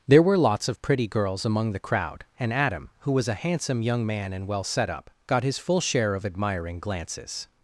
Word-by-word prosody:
There 145 +4 +11
were 195 +2 +5
lots 130 - +4
of - - -4
pretty 135 -5 +2
girls 100 -3 -1
among 110 -1 +1
the 95 - -5
crowd, - - -3
and 120 -2 -1
Adam, 140 +2 0
who 140 - -2
was 130 -2 +2
a 120 - +1
handsome 140 -4 -1
young 120 -1 0
man 105 -3 -3
and 95 +1 -7
well 100 -2 -2
set - - 0
up, - - -8 0.2
got 125 0 +2
his 135 -1 0
full 180 0 +1
share 110 -9 +2
of 95 - -7
admiring 90 -3 -3
glances. 95 -6 -6
110 Hz, 220 wpm, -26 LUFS, 100-135 Hz, 0.2 s, There